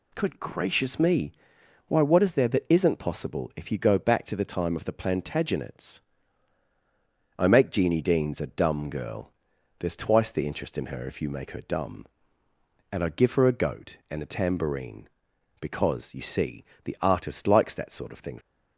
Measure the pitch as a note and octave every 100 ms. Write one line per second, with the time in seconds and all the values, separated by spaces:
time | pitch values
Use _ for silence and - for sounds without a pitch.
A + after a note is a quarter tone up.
0 | _ - G3 - - - F#2+ - C3 -
1 | E3 E3 D2 _ _ _ _ _ _ D#3
2 | D3 F3 G3 D3 A#2+ B2 - E3+ F3 G2+
3 | - D#2 - D2+ B1 - - G#2 G#2+ G2
4 | - A#2 - G2 G2 - E2+ E2 - -
5 | F#2+ F#2 - D#3 E3 E2+ A1+ _ - -
6 | _ _ _ _ _ _ _ _ _ _
7 | _ _ _ - F#2 A#2+ - - F2+ E2
8 | D2+ E2 D2+ D2 C#2+ - E2+ D2+ D2 C#2
9 | A1+ A1 - _ _ _ _ _ E2+ -
10 | - A2 G#2+ - D2 C#2+ - - C2+ B1+
11 | C2 - D2 C#2 C2 - - E2+ B1 G1+
12 | G1+ _ _ _ _ _ _ _ _ F#2
13 | E2+ - B2 - B2+ A#2+ D2 G#1+ - -
14 | _ D2+ D2+ - F2+ F2+ D#2 C#2 B1 G#1+
15 | - _ _ _ _ _ D2+ - F#2 B1
16 | - C2+ - - C#2 A1+ _ _ - -
17 | F#2 F2 - - - G#2 - - - -
18 | - - - A#1+ _ _ _